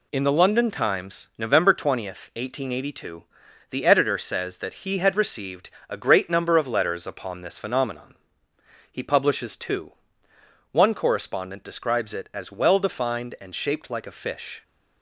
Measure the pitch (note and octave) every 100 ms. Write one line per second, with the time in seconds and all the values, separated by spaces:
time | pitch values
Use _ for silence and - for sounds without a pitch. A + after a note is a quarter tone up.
0 | _ C#3 C#3 D3+ F#3 G#3+ A#3+ - A2+ F#2+
1 | F#2+ - - - A2+ C#3+ F3+ F#3 D3 B2
2 | G2+ F#2 - A2+ B2+ C3+ C3+ B2+ C#3+ C#3+
3 | F#2 E2+ _ _ - - _ C3 C#3+ G3
4 | A#2 G2+ - G2 F2+ - F#2+ - F#3+ F#3+
5 | F#3+ F#3 G#3 - F#2+ F2+ - - - G#2
6 | A#2+ E3 - E3+ E3+ E3 C3+ A2 F2+ E2+
7 | F#2+ - F#2 F2+ F2+ - G#2+ B2+ A#2+ D#2
8 | - - _ _ _ _ _ - _ -
9 | - C#3+ C#3 C3+ A#2 - - A2+ D2+ _
10 | _ _ _ _ _ _ _ C#3+ G#3 G#3+
11 | D3+ G#2 - G2 F#2 G2 - - A#2+ A#2
12 | A2 G#2 - G2+ F2+ G2 C#3+ F#3+ F#3 -
13 | A#2+ A#2+ B2 - F#2+ - - D3+ - A#2
14 | G2+ - A2 - - - _ _ _ _